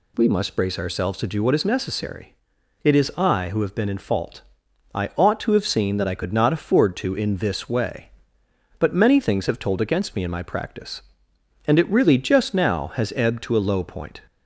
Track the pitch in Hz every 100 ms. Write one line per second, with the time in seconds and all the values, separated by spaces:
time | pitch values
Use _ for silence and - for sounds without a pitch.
0 | _ - 117 95 98 - 92 - 87 -
1 | 95 95 101 101 113 151 190 254 - -
2 | - - - _ _ _ _ _ 151 143
3 | 139 - 185 104 90 107 101 117 104 98
4 | - 101 - - _ _ _ _ _ -
5 | 101 - 196 220 - 208 - - 101 101
6 | 95 95 90 110 117 156 - 185 104 -
7 | 95 95 104 95 104 - - 123 110 -
8 | - - _ _ _ _ _ _ 160 170
9 | 226 277 - 98 - 110 104 95 110 165
10 | 202 - 90 87 85 - - - - -
11 | _ _ _ _ _ _ - 151 165 220
12 | 214 131 - 277 - 190 156 85 71 -
13 | 107 - 117 117 - 113 98 98 85 -
14 | 76 - _ _